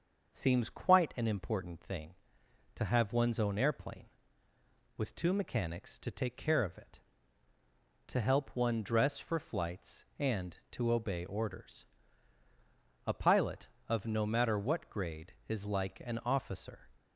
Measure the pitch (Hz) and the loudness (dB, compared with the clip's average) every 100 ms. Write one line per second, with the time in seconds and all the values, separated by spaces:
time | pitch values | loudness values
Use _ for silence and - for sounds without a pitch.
0 | _ _ _ - 131 127 110 - - 185 | _ _ _ -2 2 2 2 -2 6 6
1 | 170 - 113 104 - 104 87 82 - 87 | 6 0 0 0 0 -2 -2 -10 -6 -6
2 | 78 - _ _ _ _ - - 92 120 | -6 -18 _ _ _ _ -20 -4 2 2
3 | 110 120 120 117 104 98 139 - - - | 4 2 2 2 0 2 0 -2 -10 -12
4 | - _ _ _ _ _ _ _ _ - | -16 _ _ _ _ _ _ _ _ -6
5 | 107 - 165 196 190 113 85 85 - - | -6 0 0 0 0 -2 -2 -6 -10 -8
6 | - - 127 - - 156 92 - - - | -8 -4 -4 -2 0 2 0 -4 -18 -20
7 | _ _ _ _ _ _ _ _ _ _ | _ _ _ _ _ _ _ _ _ _
8 | - 123 107 135 - 123 120 117 104 117 | -4 -2 2 2 0 0 0 0 2 4
9 | 135 - - 165 - 104 85 92 - - | 4 0 -4 -4 -2 -2 -2 -4 -10 -14
10 | - - 143 104 90 - _ - 117 117 | -16 -4 -2 0 -4 -10 _ -2 2 2
11 | 110 87 90 101 110 - - - - _ | 0 -2 -2 -4 -4 -6 -14 -20 -20 _
12 | _ _ _ _ _ _ _ _ _ _ | _ _ _ _ _ _ _ _ _ _
13 | - - 165 202 107 90 - _ - 113 | -6 0 4 4 4 -4 -14 _ -2 -2
14 | 113 110 107 117 120 107 104 170 - 107 | 0 0 0 2 2 0 0 -2 -4 -4
15 | 87 78 80 - - 110 101 98 95 - | -4 -4 -12 -18 -6 -6 -2 -2 -2 -6
16 | - 117 120 135 - 95 - - - - | -6 -4 -2 -2 -2 -8 -8 -14 -20 -20
17 | _ | _